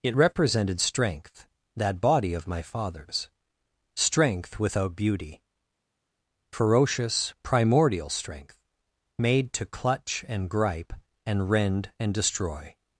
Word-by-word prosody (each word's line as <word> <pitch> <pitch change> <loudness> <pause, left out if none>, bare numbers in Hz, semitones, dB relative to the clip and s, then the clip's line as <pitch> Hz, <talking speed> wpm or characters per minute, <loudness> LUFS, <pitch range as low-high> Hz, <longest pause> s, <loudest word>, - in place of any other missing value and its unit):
It 125 -1 -1
represented 120 - +3
strength, 95 - -1 0.3
that 100 -3 -2
body 90 -1 +3
of 85 -2 -6
my 85 -2 -5
father's, 85 -3 -6 0.7
strength 110 - +2
without 95 -4 -1
beauty; 100 -7 -3 1.1
ferocious, 120 +1 +2
primordial 120 - +3
strength, 70 -1 -7 0.6
made 125 +2 +2
to - - -3
clutch 130 +1 -3
and 100 -7 -5
gripe 100 -5 -2 0.3
and 100 -2 -1
rend 100 -2 +1
and 105 -3 -1
destroy. 90 -7 -2
105 Hz, 105 wpm, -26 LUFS, 90-120 Hz, 1.1 s, represented